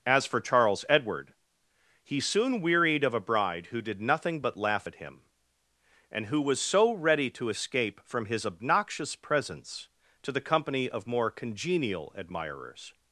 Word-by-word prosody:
As 130 +2 +5
for 120 - -1
Charles 110 -6 +4
Edward, - - +2 0.7
he 140 - -3
soon 225 - +1
wearied 170 -2 +4
of 125 - +3
a 115 - +1
bride 95 -7 -1
who 115 +5 -6
did 105 -3 -7
nothing 160 +7 0
but 120 -6 -3
laugh 105 0 -1
at - - -11
him, - - -15 0.9
and 110 -1 -4
who 150 +6 0
was 140 -3 +1
so 220 +5 +5
ready 155 - +3
to 120 -3 -5
escape 110 +1 -2
from 120 -3 -5
his 110 -1 -3
obnoxious 85 - 0
presence - - -4 0.3
to 140 - -6
the 140 -1 -2
company 145 -4 0
of - - -8
more 120 -2 0
congenial 120 - -3
admirers. 85 -6 -10
125 Hz, 160 wpm, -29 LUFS, 105-155 Hz, 0.9 s, As